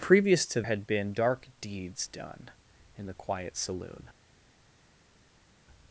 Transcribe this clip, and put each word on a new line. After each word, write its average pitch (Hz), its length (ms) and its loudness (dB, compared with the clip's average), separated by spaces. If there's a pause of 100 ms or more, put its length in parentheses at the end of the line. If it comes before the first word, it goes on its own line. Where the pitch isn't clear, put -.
Previous 196 460 6
to - 140 0
had 104 260 -2
been 101 260 0
dark 120 320 0 (140)
deeds 95 480 -8
done - 420 -14 (480)
in 101 80 -10
the 95 80 -8
quiet 92 440 -6
saloon. 90 460 -6 (1900)